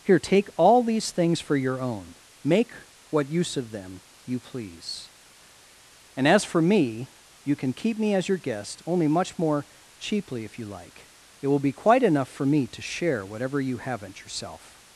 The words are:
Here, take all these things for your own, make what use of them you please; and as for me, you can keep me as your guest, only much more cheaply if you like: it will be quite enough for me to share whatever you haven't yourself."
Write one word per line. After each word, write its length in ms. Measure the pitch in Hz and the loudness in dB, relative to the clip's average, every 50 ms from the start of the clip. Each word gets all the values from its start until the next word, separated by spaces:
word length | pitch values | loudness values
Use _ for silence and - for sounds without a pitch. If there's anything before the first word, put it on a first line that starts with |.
| _ | _
Here, 160 | - 190 151 | 6 6 6
take 300 | - - 190 196 208 - - | 6 4 2 2 2 0 0
all 260 | - 165 190 233 247 240 | 4 6 8 8 6 4
these 280 | 226 226 220 - - | 2 0 -2 -2 -4
things 280 | - - 170 170 170 - | -2 0 2 2 2 0
for 160 | - - 151 | 0 -2 0
your 240 | 139 131 131 131 127 | 0 0 0 -2 -2
own, 360 | 131 127 117 101 90 85 - - - - - - - | -2 -4 -4 -6 -8 -14 -20 -20 -20 -20 -20 -6 0
make 280 | 139 170 208 240 - - - - - - - - - | 2 4 4 2 0 -6 -20 -20 -20 -20 -20 -12 -2
what 200 | - 151 143 135 | -2 -2 -2 0
use 260 | 156 170 175 - - | -2 -2 -2 -2 -4
of 160 | 147 123 110 | -6 -6 -6
them 300 | 110 104 95 92 95 90 - - - - - | -10 -12 -12 -12 -16 -16 -18 -20 -20 -18 -8
you 140 | - 123 123 | -8 -8 -8
please; 720 | - - - 127 110 95 85 80 - - 101 - - - - - - - - - - - - - - - - - - - - - - - - | -8 -10 -12 -10 -10 -10 -14 -14 -12 -12 -12 -12 -14 -20 -20 -20 -20 -20 -20 -20 -20 -20 -20 -20 -20 -20 -20 -20 -20 -20 -20 -20 -20 -14 -6
and 120 | 135 131 | 0 4
as 160 | 147 185 214 - | 6 6 4 4
for 180 | - - 175 | 2 0 2
me, 500 | 160 175 214 208 147 117 110 110 131 - - - - - - - - | 4 4 4 4 2 0 -2 -8 -10 -12 -14 -20 -20 -20 -20 -10 -4
you 120 | 139 147 | -4 -2
can 180 | - - 131 123 | -2 -2 -6 -6
keep 240 | - - 220 233 | -2 -4 -4 -2
me 160 | 214 220 214 202 | -2 -2 0 0
as 120 | 190 170 | 0 0
your 100 | - 190 | -2 -4
guest, 440 | 170 - 135 113 104 104 - - - - | -2 -2 -8 -8 -8 -10 -12 -16 -12 -6
only 220 | 160 175 180 160 | -2 0 2 2
much 300 | 147 151 170 185 - - | 2 2 2 0 -2 -4
more 280 | - 170 156 147 147 139 - - - - - - - | -2 0 0 0 0 -4 -8 -18 -20 -20 -20 -20 -14
cheaply 440 | - - 214 208 - - 135 117 110 | -6 -4 -4 -4 -4 -6 -8 -8 -8
if 140 | 101 - | -10 -12
you 80 | - 113 | -12 -12
like: 440 | 104 101 90 87 82 - - - - - - - - - - | -10 -12 -14 -16 -20 -20 -20 -20 -20 -20 -20 -20 -20 -16 -6
it 60 | - | 0
will 120 | 139 143 143 | 0 0 2
be 120 | 139 139 | 2 -2
quite 320 | 127 - - 208 233 262 254 | -2 2 4 4 4 6 6
enough 260 | 196 151 139 131 - | 4 2 2 0 -2
for 160 | - - 147 | -4 -2 0
me 220 | 135 151 151 127 | 2 2 2 0
to 140 | - - - | -2 -8 -14
share 440 | - - - - 175 170 139 107 95 | -12 -10 -8 -4 -2 -2 -2 -2 -4
whatever 360 | 95 107 110 123 131 139 143 | -8 -8 -8 -6 -4 -4 -4
you 160 | 135 131 127 | -2 -4 -6
haven't 440 | 110 - 131 123 104 101 92 90 - | -6 -6 -8 -8 -8 -10 -14 -16 -18
yourself." 600 | - - - - - 87 80 - - - - - - - - | -16 -12 -12 -12 -12 -12 -14 -16 -20 -20 -20 -20 -20 -20 -20